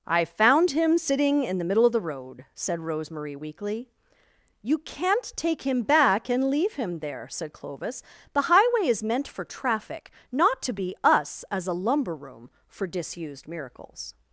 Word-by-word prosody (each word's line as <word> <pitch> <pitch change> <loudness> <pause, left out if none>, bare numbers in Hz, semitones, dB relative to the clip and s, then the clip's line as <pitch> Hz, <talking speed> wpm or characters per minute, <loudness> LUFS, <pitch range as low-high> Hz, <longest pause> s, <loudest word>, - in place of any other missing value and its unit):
"I 170 +1 +3
found 245 - +5
him 325 +2 +3
sitting 285 -3 +3
in 185 -7 -3
the 175 - -3
middle 210 +6 +3
of 240 - +5
the 230 - +1
road," 130 -5 -10
said 170 - -2
Rose 160 -1 -5
Marie 150 -2 -8
weakly. 205 - -7 0.7
"You 300 +8 0
can't 370 - -2
take 330 -1 -2
him 260 -3 0
back 255 -5 +4
and 260 +2 +1
leave 320 +10 0
him 180 - -5
there," 135 -5 -8
said 155 -1 -4
Clovis; 185 - -8 0.3
"the 285 - +2
highway 410 +5 +5
is 225 -4 +3
meant 240 +6 -1
for - - -9
traffic, 250 +6 -4 0.2
not 375 - +3
to 250 - -1
be 190 -2 -5
us 150 - +4
as 190 -2 -2
a 180 - -1
lumber 220 - -1
room 130 -4 -17 0.2
for 195 - -6
disused 165 -5 -6
miracles." 155 -6 -11
220 Hz, 175 wpm, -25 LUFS, -, 0.7 s, found